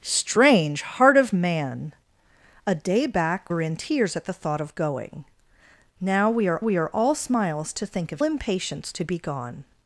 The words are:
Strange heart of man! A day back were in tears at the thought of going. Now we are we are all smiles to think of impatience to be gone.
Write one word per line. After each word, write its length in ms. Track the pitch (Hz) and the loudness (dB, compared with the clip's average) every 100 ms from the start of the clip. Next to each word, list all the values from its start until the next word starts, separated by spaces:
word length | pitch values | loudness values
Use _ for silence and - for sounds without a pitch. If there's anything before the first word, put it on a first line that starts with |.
Strange 800 | - - - 208 277 220 156 147 | -2 -4 0 6 6 6 2 -4
heart 340 | - - 262 | -8 6 8
of 160 | 277 247 | 8 4
man! 600 | 185 175 165 139 123 151 _ _ _ _ _ _ - | 2 0 0 -4 -6 -10 _ _ _ _ _ _ -8
A 80 | - | -2
day 320 | 165 185 202 | -2 0 0
back 480 | 285 190 160 185 - | 2 0 0 -2 -4
were 120 | 170 | -4
in 160 | 160 160 | -2 -4
tears 400 | - 294 196 165 | -4 0 0 -2
at 100 | - | -8
the 80 | |
thought 280 | 180 160 151 | -6 -4 -4
of 140 | 147 - | -6 -4
going. 480 | 156 131 107 - - _ _ _ _ _ _ _ | -4 -4 -8 -14 -18 _ _ _ _ _ _ _
Now 300 | 185 196 214 | 0 2 2
we 160 | 233 190 | 2 0
are 160 | 165 | 0
we 160 | 220 | 0
are 160 | 185 160 | 0 0
all 220 | 214 247 | 0 0
smiles 580 | 302 - 247 190 151 156 | 0 0 0 0 -2 -6
to 120 | - 202 | -8 -6
think 240 | 190 165 | -6 -6
of 120 | 151 | -2
impatience 720 | 302 302 - 185 - 147 - | -2 -2 -2 -4 -4 -10 -12
to 100 | - | -8
be 140 | 165 170 | -6 -4
gone. 480 | - 139 120 139 - _ | -6 -8 -8 -12 -18 _